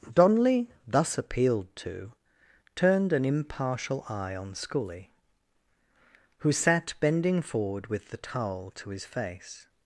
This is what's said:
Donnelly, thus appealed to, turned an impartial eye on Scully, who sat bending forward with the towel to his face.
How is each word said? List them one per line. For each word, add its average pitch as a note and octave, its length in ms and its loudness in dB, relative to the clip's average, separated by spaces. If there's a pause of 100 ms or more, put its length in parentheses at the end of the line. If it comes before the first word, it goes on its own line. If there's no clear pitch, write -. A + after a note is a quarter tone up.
(140)
Donnelly, A#3+ 520 6 (200)
thus C#3 320 0
appealed A#2+ 560 0
to, F#2 380 -10 (600)
turned F#3+ 400 4
an C3+ 100 2
impartial C3+ 840 -2
eye F#2+ 260 -6
on F#2+ 200 -10
Scully, F#2+ 580 -8 (1200)
who D3+ 140 0
sat E3+ 480 2
bending E3+ 440 2
forward G2+ 420 -4
with G#2+ 240 -6
the - 80 -12
towel F#2+ 600 -6
to - 120 -14
his G2 160 -10
face. - 600 -10 (180)